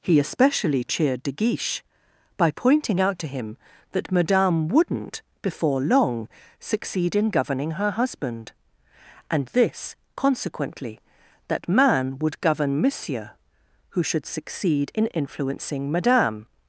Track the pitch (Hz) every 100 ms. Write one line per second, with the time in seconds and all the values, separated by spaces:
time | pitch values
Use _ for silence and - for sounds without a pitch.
0 | - 156 139 - 277 - 170 139 120 -
1 | 147 127 143 135 226 214 - - _ _
2 | _ _ _ - 165 - 247 302 - 180
3 | 190 190 147 135 107 - _ - _ 180
4 | 170 185 170 190 190 165 156 254 339 120
5 | 107 - _ _ - - 156 135 143 269
6 | 170 117 113 - - _ - 214 - 185
7 | 175 208 214 170 131 131 151 160 208 190
8 | 254 - 131 113 110 _ _ _ _ _
9 | - - _ 147 127 247 190 - - -
10 | _ - 277 262 - - 143 - 127 107
11 | _ _ _ _ - 151 - 208 269 143
12 | 131 135 156 - 165 147 143 139 254 -
13 | - 120 104 - _ _ _ _ _ 185
14 | 160 156 - - - - 185 147 139 -
15 | 220 - 143 - 135 135 - 139 139 170
16 | 233 254 131 107 110 _